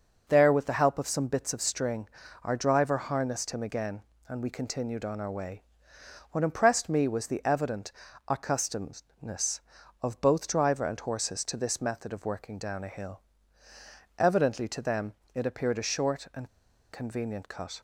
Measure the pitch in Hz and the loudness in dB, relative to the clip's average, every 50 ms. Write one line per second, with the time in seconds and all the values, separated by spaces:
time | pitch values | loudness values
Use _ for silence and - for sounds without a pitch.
0 | _ _ _ _ _ _ 147 147 147 147 143 143 - - - - 151 139 - - | _ _ _ _ _ _ 8 8 8 8 8 6 2 0 2 4 4 4 4 2
1 | 139 - - 147 139 123 - 131 - - - 113 - - - - 131 120 117 110 | -4 -2 -2 -2 0 0 0 -2 -2 -4 -6 -2 -4 -4 -2 0 -2 -2 -2 -4
2 | 107 - _ - - - - - - - 127 123 - 139 135 139 143 135 143 127 | -6 -12 _ -20 -20 -20 -20 -10 -2 -2 -2 2 4 4 6 6 6 4 2 -2
3 | - - 143 135 131 127 120 117 - - - 120 117 107 - 117 107 104 101 104 | 0 -2 0 0 0 0 -2 -4 -6 -6 -4 -6 -6 -4 -2 -4 -4 -4 -6 -8
4 | - _ _ _ _ - 127 123 120 123 - - 127 117 - 135 123 117 117 113 | -12 _ _ _ _ -10 -6 -4 -4 -4 -4 -6 -6 -6 -4 -4 -4 -4 -4 -4
5 | 107 104 107 107 104 98 98 98 95 90 95 101 _ _ _ _ _ _ - - | -4 -6 -4 -4 -4 -4 -4 -4 -6 -6 -8 -12 _ _ _ _ _ _ -20 -20
6 | - - - - - _ - 160 160 165 - - 226 226 240 - - - 156 151 | -20 -20 -20 -20 -20 _ -2 0 0 0 2 4 4 4 4 4 -2 0 2 2
7 | 143 127 110 113 - - 131 - _ 131 147 147 151 139 113 113 - - _ - | 2 2 0 -2 -2 -2 -4 -2 _ 0 2 2 0 -4 -4 -6 -8 -12 _ -18
8 | - - - - _ - 135 - - - 143 131 - - - 107 95 - - - | -20 -20 -20 -20 _ -4 -4 -2 0 -2 0 0 0 -2 -4 -6 -6 -8 -12 -18
9 | _ _ _ _ 143 120 98 - - - - - _ _ - - - - _ _ | _ _ _ _ -10 -10 -4 -4 -4 -4 -4 -6 _ _ -20 -20 -20 -20 _ _
10 | - 123 113 _ - 139 151 165 - - - 165 143 143 143 139 117 82 110 - | -4 -4 -4 _ 4 6 6 4 0 -2 0 2 4 4 2 2 0 -2 -2 -4
11 | - 123 113 110 - - 95 - - - - 113 127 113 - - 120 120 113 - | -4 -4 -2 -2 -2 -4 -4 -4 -6 -6 -2 -2 -2 -2 -2 -2 -2 -4 -4 -4
12 | - 107 110 101 - 110 104 98 - - 107 98 - 104 98 95 95 95 - - | -8 -8 -8 -4 -4 -4 -4 -4 -8 -12 -10 -8 -6 -6 -6 -6 -6 -8 -8 -8
13 | 101 92 92 - _ _ _ _ _ _ _ _ _ - - - - - - - | -10 -10 -10 -14 _ _ _ _ _ _ _ _ _ -20 -20 -20 -20 -20 -20 -20
14 | - _ _ - - 180 180 196 151 127 117 - 117 110 - - 123 123 113 107 | -20 _ _ 4 4 4 6 6 4 4 2 0 -6 -6 -6 -4 -2 0 0 0
15 | 104 104 - _ _ _ _ 127 123 127 - - 135 123 120 110 - - - - | -2 -6 -10 _ _ _ _ -4 -4 -4 -2 0 0 0 0 0 -2 -2 -2 0
16 | 139 139 139 - - - - - 160 - _ _ _ _ _ _ _ _ - - | 0 0 0 -2 -8 -12 -10 -10 -12 -12 _ _ _ _ _ _ _ _ -12 -8
17 | 123 113 117 120 117 113 107 101 92 _ - - 92 87 - - | -8 -6 -4 -4 -4 -4 -4 -6 -8 _ -10 -10 -10 -10 -10 -12